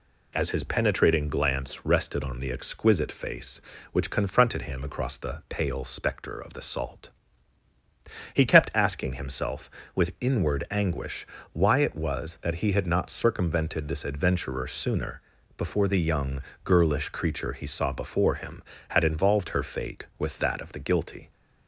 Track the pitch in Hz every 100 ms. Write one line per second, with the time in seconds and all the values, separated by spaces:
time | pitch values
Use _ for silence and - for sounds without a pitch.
0 | _ _ _ 80 80 76 69 - 113 95
1 | 85 80 76 71 71 67 67 - 73 65
2 | - 71 67 62 64 64 - - 110 90
3 | 76 - 57 58 - - - - - 90
4 | - - 101 - 120 - 64 65 69 -
5 | 62 - 64 71 _ - 73 65 67 -
6 | 71 - - 55 - - - - 60 -
7 | - _ _ _ _ _ _ _ _ _
8 | - - - - 131 170 - 110 101 -
9 | 65 65 67 - 58 65 - - - -
10 | 87 - 123 127 78 71 - 104 101 69
11 | - - - - - - 101 131 147 -
12 | 78 67 73 - 87 80 104 98 87 87
13 | - - 117 - 87 82 78 80 73 71
14 | 73 71 87 90 - 65 65 - 123 98
15 | 55 57 _ _ _ - 98 104 101 95
16 | 82 76 67 67 - - - 90 82 69
17 | - - 85 - 60 - 73 - 69 67
18 | - - 95 71 73 73 - - - 87
19 | 80 78 98 104 95 73 65 65 57 50
20 | - _ 73 - 69 - - 71 71 90
21 | - - - _ _ _